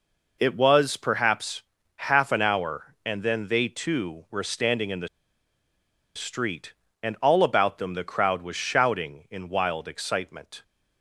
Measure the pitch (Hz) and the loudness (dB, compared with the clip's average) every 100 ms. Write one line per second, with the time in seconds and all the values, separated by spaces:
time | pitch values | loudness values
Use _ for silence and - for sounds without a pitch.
0 | _ _ _ _ 127 98 135 147 143 - | _ _ _ _ 0 4 6 6 4 -4
1 | - 107 117 107 - - _ _ _ - | -2 2 2 0 -4 -12 _ _ _ -14
2 | - 139 135 117 107 101 85 73 - _ | 2 2 4 2 2 2 -2 -8 -14 _
3 | 113 104 110 113 101 113 123 - - 151 | -6 -2 -2 -2 0 -2 -2 -4 -4 -2
4 | 92 80 _ 101 95 - 117 120 101 92 | -4 -8 _ -8 -6 -2 0 0 -2 -4
5 | 87 _ _ _ _ _ _ _ _ _ | -8 _ _ _ _ _ _ _ _ _
6 | _ - - - 117 82 - _ _ _ | _ -14 -10 -4 -4 -4 -14 _ _ _
7 | 113 110 135 175 165 110 98 - 92 90 | -8 0 4 4 4 4 2 0 -6 -6
8 | 85 - 98 90 87 85 - 135 127 98 | -6 0 0 0 -6 -8 -2 2 2 2
9 | 78 71 _ 98 90 95 92 82 82 78 | -6 -12 _ -12 -4 -2 0 -2 -8 -10
10 | - 98 92 82 - - _ _ _ _ | -4 -4 -4 -16 -18 -20 _ _ _ _